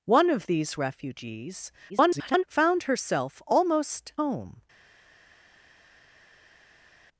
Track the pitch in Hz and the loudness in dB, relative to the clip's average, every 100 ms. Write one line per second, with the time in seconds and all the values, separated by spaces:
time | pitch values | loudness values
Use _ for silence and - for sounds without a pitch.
0 | - 247 349 262 - 165 151 - 135 - | 4 4 4 0 0 -2 -2 -4 -4 -4
1 | 139 120 117 110 127 190 - _ - 208 | -12 -10 -10 -10 -12 -14 -16 _ -4 2
2 | 330 349 - 370 370 - 320 359 - 254 | 4 2 0 0 0 2 2 2 0 -2
3 | - 160 131 - - 262 370 311 294 - | 0 -2 -2 -8 0 2 4 0 -2 -10
4 | - - 294 180 92 - _ _ _ _ | -12 -4 -4 -4 -8 -16 _ _ _ _
5 | _ _ _ _ _ _ _ _ _ _ | _ _ _ _ _ _ _ _ _ _
6 | _ _ _ _ _ _ _ _ _ _ | _ _ _ _ _ _ _ _ _ _
7 | _ | _